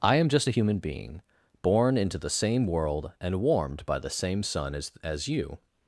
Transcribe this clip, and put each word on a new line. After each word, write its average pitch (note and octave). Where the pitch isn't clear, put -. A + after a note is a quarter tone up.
I A2
am D#3+
just C#3
a A#2
human G#2
being, C#2
born A#2
into G2
the D#2
same A#2
world D#2
and F#2
warmed F#2+
by C#2+
the C2+
same F#2+
sun C#2+
as C#2+
as D2+
you. F2